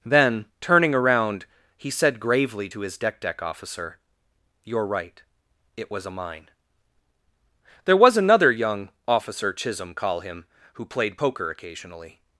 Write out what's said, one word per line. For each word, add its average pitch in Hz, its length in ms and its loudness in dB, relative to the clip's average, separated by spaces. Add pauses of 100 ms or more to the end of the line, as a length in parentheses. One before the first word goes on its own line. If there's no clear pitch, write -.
Then, 117 400 4 (160)
turning 170 340 4
around, 117 500 2 (320)
he 135 140 -10
said 139 280 0
gravely 117 500 -2
to 101 140 -10
his 95 160 -8
deck - 220 -4
deck 87 240 -6
officer: 85 540 -10 (680)
"You're 110 220 -2
right 95 380 -6 (520)
it 113 140 -10
was 98 160 -8
a 95 60 -8
mine." 85 400 -12 (1300)
There 185 100 6
was 226 200 8
another 190 360 6
young 107 380 -4 (180)
officer 107 440 0
Chisholm 92 440 -8
call 90 240 -4
him 87 260 -12 (280)
who 113 120 -10
played 107 320 -4
poker 127 340 -4
occasionally. 85 680 -14 (200)